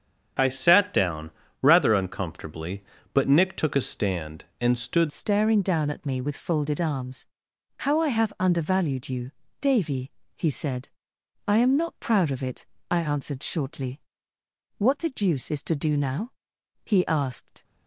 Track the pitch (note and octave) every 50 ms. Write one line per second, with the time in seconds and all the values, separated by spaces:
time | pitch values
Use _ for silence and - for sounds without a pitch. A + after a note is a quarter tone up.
0 | _ _ _ _ _ _ _ - C3 C3 C3 - - F3 F3 G3+ G3+ - - A2+
1 | F#2+ F2 D#2+ D#2 D#2+ D#2+ _ _ _ _ _ _ - C#3 E3 F3 D3+ B2 G#2+ G2
2 | F#2+ F2+ - - F#2+ E2 - - - D#2+ D#2 E2 D#2+ E2+ G2 G2+ _ _ - -
3 | _ _ _ C#3 B2 A#2 C#3 D#3+ F#3 F#3 - - - D3 - C#3 - - - _
4 | G#2+ G2 F#2 E2+ D#2 D#2 D#2+ E2 - _ _ _ B2 A#2+ B2 A#2 - - - E3+
5 | E3+ D#3 - - - - G3+ G#3 G#3+ A3 A3 G#3 F#3 F#3+ F3 D#3+ D3+ C#3+ D3 -
6 | _ C#3 C3 B2+ B2+ D3 C#3+ - - - E3 D3+ D3 C#3 D3 D#3 E3+ D#3 D3 C3
7 | B2+ B2+ C3 - - _ _ _ _ _ _ _ _ _ _ - - C#4 D4 D#4+
8 | E4 D4 A#3 A3 A3+ G3+ - _ F#3 F#3 E3+ E3+ D#3 E3 F#3 F#3+ F3+ D3 C3+ B2+
9 | - - B2+ B2 A#2+ C3 _ _ - - _ _ - C#4 C4+ A#3 D#3+ - C#3 C3
10 | B2+ - _ - - _ _ _ - D#3 C3+ - - C#3+ B2+ B2+ - _ _ _
11 | _ _ _ _ _ _ _ _ _ - G#3 A3+ A#3+ B3+ C4+ C#4+ E4+ E4+ _ _
12 | - - A3+ G3+ F3 C#3+ C3+ B2+ C3+ B2+ - - - _ - - - _ F3+ E3+
13 | E3 D3+ D3 C#3+ - - C#3+ C3 - - - E3+ C#3 C3+ - - C3+ B2+ C3 _
14 | _ _ _ _ _ _ _ _ _ _ _ _ _ _ _ _ G3+ A#3+ C#4+ _
15 | - D#4+ - - G#3 F#3+ D3+ C3 - - D#3 C#3+ - - D#3+ C#3+ D#3+ D#3 D3+ C#3+
16 | C#3+ C3 C3 D3+ A3+ B3 _ _ _ _ _ _ _ _ _ _ _ - G#3+ F#3
17 | - - D#3+ D3+ C#3 C3 B2 - _ _ _ - _ _ _ _ _